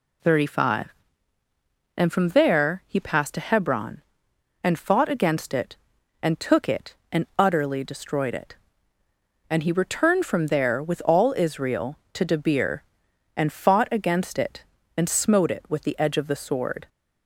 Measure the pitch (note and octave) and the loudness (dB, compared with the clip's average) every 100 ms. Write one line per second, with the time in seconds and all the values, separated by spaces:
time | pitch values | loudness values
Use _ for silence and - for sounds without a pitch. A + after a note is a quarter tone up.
0 | _ _ F3 D#3+ D3 - C3+ A2 - _ | _ _ 2 2 2 0 0 0 -6 _
1 | _ _ _ _ _ _ _ _ _ - | _ _ _ _ _ _ _ _ _ -2
2 | E3+ - F3 C4+ D#4 D#3+ D3 F#3 _ G3 | 0 0 2 4 4 4 2 -2 _ -6
3 | - D#3 C#3+ - - A3 D#3+ A#2+ A2+ - | 0 -2 -2 -8 0 0 0 -2 -4 -12
4 | _ _ _ _ _ _ F#3 E3 - G3+ | _ _ _ _ _ _ -2 -2 2 2
5 | D4+ C#4 F3 D#3 - C3 - - _ _ | 2 0 0 0 -4 -6 -6 -14 _ _
6 | _ _ D#3+ D#3+ - D#4 - A2+ - _ | _ _ -4 -4 2 2 2 -6 -6 _
7 | _ E3+ - - G3 E3+ C#3+ C3+ C3+ C#3+ | _ -4 -2 2 4 2 -2 -4 -6 -12
8 | - C#3+ C3 G2 - - _ _ _ _ | -4 -2 -2 -4 -12 -20 _ _ _ _
9 | _ _ _ _ _ E3 D#3 F3 F#3 - | _ _ _ _ _ -2 0 -2 -2 0
10 | D#4+ F#4 E4+ F#3 D#3 D3+ B2+ A#2+ D#3+ E3+ | 2 2 0 -2 0 0 2 0 -2 -4
11 | - E3 B3 - E3 C#3+ C3 A2 A#2 D3+ | 2 2 2 0 -2 -2 -4 -2 -6 -10
12 | _ - E3+ D#3+ D3+ C#3 F#2+ D2 _ _ | _ -6 -2 -2 0 0 -2 -6 _ _
13 | _ _ _ - D#3 - - G3 B3 A#3 | _ _ _ -4 -4 2 4 4 2 -2
14 | F3 F3 F#3 - - - _ _ _ - | 0 -2 -2 -4 -6 -8 _ _ _ -4
15 | E3+ - - G#3 D#3+ - - D3+ - - | -2 0 4 4 4 -2 -4 -4 -4 -2
16 | D3+ D3+ D3 C#3+ - C3 B2 - - _ | 0 0 -2 -6 -4 -4 -4 -6 -12 _
17 | _ _ | _ _